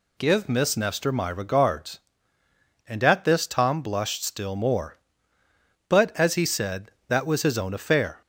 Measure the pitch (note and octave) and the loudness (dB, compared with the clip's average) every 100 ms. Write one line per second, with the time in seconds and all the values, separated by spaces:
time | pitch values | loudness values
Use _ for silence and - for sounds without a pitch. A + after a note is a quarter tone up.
0 | _ _ C#3 G#3 G3 A#2+ C#3+ - G#2 - | _ _ 0 0 0 0 0 0 -2 -2
1 | C#3 C3 F2+ F2+ G2+ C3+ B2+ D2+ - - | -4 -2 -4 -6 0 2 2 0 -10 -18
2 | _ _ _ _ _ _ _ _ - G#2+ | _ _ _ _ _ _ _ _ -12 2
3 | C3 F#3+ - E3 - - B2+ D#3 A#2+ G2+ | 4 4 2 0 0 0 0 0 -4 -4
4 | G#2+ - - - G2 G2 A#2 A2 D#2+ - | -4 -6 -6 -6 -6 -2 0 0 -4 -14
5 | _ _ _ _ _ _ _ _ _ F#3 | _ _ _ _ _ _ _ _ _ 4
6 | A3 - E3 F3 E3+ - G2 F#2+ G#2 _ | 4 2 2 2 -2 -2 -4 -4 -10 _
7 | _ B2 D3 D3+ D#3+ A#2 F#2+ G2 - D#3 | _ -2 0 0 0 0 -4 -8 0 2
8 | G2 - | 2 -8